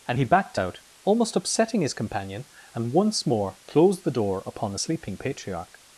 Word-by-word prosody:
And 120 +2 -1
he 135 - +3
backed 115 - +3
out, - - -3 0.2
almost 220 +3 +3
upsetting 225 +4 +1
his 145 -7 0
companion, 100 -3 -7 0.3
and 115 +1 -4
once 210 +6 +3
more 95 -4 -1
closed 180 +5 +5
the 165 - 0
door 100 -6 -1
upon 105 -3 -6
the - - -8
sleeping 110 - -4
patriarch. - - -8
135 Hz, 180 wpm, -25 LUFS, -, 0.3 s, closed